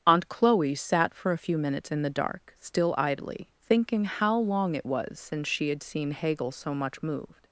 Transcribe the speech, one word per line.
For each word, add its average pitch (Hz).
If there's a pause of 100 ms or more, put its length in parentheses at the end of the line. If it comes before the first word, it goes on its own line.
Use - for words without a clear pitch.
Aunt 170
Chloe 196
sat 165
for -
a 170
few 165
minutes 143
in 151
the 143
dark, -
still -
idly, -
thinking 226
how 214
long 196
it -
was 131
since 151
she 147
had 143
seen 147
Hegel 147
so -
much 139
moved. -